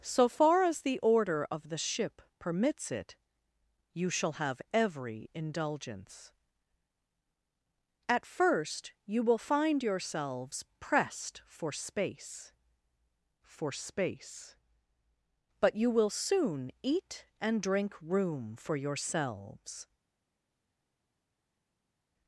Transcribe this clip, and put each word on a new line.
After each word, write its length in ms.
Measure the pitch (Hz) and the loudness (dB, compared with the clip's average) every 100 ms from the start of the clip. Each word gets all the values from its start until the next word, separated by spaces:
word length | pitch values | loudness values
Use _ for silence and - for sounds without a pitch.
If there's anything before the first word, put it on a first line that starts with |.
"So 260 | - - 247 | 0 4 4
far 360 | - 311 359 | 6 6 8
as 180 | 359 302 | 4 2
the 160 | 269 254 | -2 2
order 460 | 226 226 196 156 143 | 4 4 4 0 -2
of 180 | 160 147 | -6 -6
the 80 | 156 | -6
ship 440 | - - 196 - _ _ | -4 -2 -4 -4 _ _
permits 520 | 180 170 262 - - | -4 0 0 0 -6
it, 260 | 117 - - _ _ _ _ _ _ _ | -6 -8 -18 _ _ _ _ _ _ _
you 160 | 165 180 | -4 -2
shall 240 | - 175 | 0 -2
have 280 | 143 143 127 - | 0 -4 -4 0
every 560 | 220 220 147 123 110 - | 2 2 -2 -6 -8 -10
indulgence. 1000 | 165 156 156 151 147 - 98 95 - - _ _ _ _ _ _ _ _ _ _ _ _ _ _ _ _ _ - | -8 -6 -2 -4 -4 -8 -12 -14 -20 -20 _ _ _ _ _ _ _ _ _ _ _ _ _ _ _ _ _ 2
At 160 | 240 | 2
first 680 | - - 359 214 156 - - _ | 2 4 4 4 0 -8 -12 _
you 160 | - 220 | -2 0
will 160 | 226 226 | 4 2
find 460 | - 294 311 294 | 2 2 4 2
yourselves 840 | 240 185 - 165 143 127 131 - - _ | 0 -2 -4 -4 -4 -6 -8 -10 -14 _
pressed 640 | - 285 160 - - - | 0 2 2 -6 -12 -14
for 260 | _ - 160 | _ -8 -6
space 800 | - - - 165 - - - - _ _ _ _ _ _ _ _ _ | -6 -6 -4 -4 -4 -16 -16 -18 _ _ _ _ _ _ _ _ _
for 280 | _ - 151 | _ -6 -6
space, 840 | - - - 170 95 - - - _ _ _ _ _ _ _ _ _ _ _ | -6 -8 -2 -2 -4 -14 -18 -18 _ _ _ _ _ _ _ _ _ _ _
but 140 | 196 | 2
you 160 | 202 240 | 2 2
will 200 | 226 214 | 4 2
soon 600 | - - 392 262 143 127 _ | -2 0 2 2 -2 -8 _
eat 440 | 254 330 _ - - _ | -4 -4 _ -18 -18 _
and 200 | 214 226 | -2 0
drink 400 | 190 196 202 - | 0 0 -2 -8
room 560 | 156 190 185 147 110 110 | -2 0 0 -2 -6 -10
for 200 | - 151 | -4 -2
yourselves. 1120 | 143 143 - 170 135 101 98 - - - - _ _ _ _ _ _ _ _ _ _ _ _ _ _ _ _ _ _ _ _ _ _ _ | -2 -4 -4 -2 -2 -6 -12 -16 -16 -16 -18 _ _ _ _ _ _ _ _ _ _ _ _ _ _ _ _ _ _ _ _ _ _ _